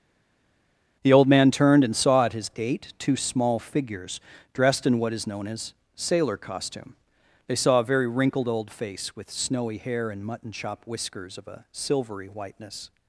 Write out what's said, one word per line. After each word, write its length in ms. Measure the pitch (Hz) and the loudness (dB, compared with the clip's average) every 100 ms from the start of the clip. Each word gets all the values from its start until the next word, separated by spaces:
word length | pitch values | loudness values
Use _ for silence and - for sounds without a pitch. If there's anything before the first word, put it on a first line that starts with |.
| _ _ _ _ _ _ _ _ _ _ | _ _ _ _ _ _ _ _ _ _
The 120 | 135 | 6
old 160 | 135 135 | 8 8
man 200 | 139 135 | 8 6
turned 360 | - 143 143 127 | 6 6 6 4
and 100 | 110 | 2
saw 300 | 143 131 117 | 2 4 2
at 80 | |
his 160 | 113 101 | -4 -10
gate 440 | - 113 147 - - | -8 -6 -6 -8 -6
two 180 | - 135 | -2 -2
small 420 | - 127 120 117 | -2 -2 0 -2
figures 600 | - 151 131 98 92 - - - _ | -2 -4 -4 -10 -10 -14 -16 -20 _
dressed 320 | - 131 135 147 | 2 2 4 2
in 140 | 117 | 2
what 140 | 113 | 0
is 140 | 113 110 | -4 -8
known 200 | 101 101 | -8 -8
as 260 | 113 - _ _ - | -10 -12 _ _ -10
sailor 400 | - 175 143 98 | -2 0 0 -4
costume. 600 | - 92 - - - - _ _ _ _ - | -8 -10 -10 -12 -18 -20 _ _ _ _ -6
They 80 | 123 | 0
saw 240 | 143 127 | 4 4
a 40 | |
very 240 | 113 135 123 | 4 0 0
wrinkled 420 | 120 135 135 120 | 0 0 0 -4
old 200 | 113 107 | -4 -6
face 460 | - 107 92 - - | -10 -10 -8 -12 -12
with 140 | 98 | -14
snowy 480 | - - 127 117 107 | -8 -4 -4 -4 -6
hair 320 | 131 120 113 | -6 -6 -6
and 160 | 101 104 | -6 -10
mutton 260 | 117 117 | -10 -12
chop 340 | 101 107 104 - | -10 -10 -10 -10
whiskers 520 | 113 - 107 92 101 | -8 -8 -10 -14 -14
of 100 | 98 | -16
a 180 | 98 _ | -20 _
silvery 560 | - - 143 113 98 98 | -12 -2 -2 -2 -10 -12
whiteness. 600 | 104 98 - 104 - - _ | -12 -12 -14 -16 -16 -18 _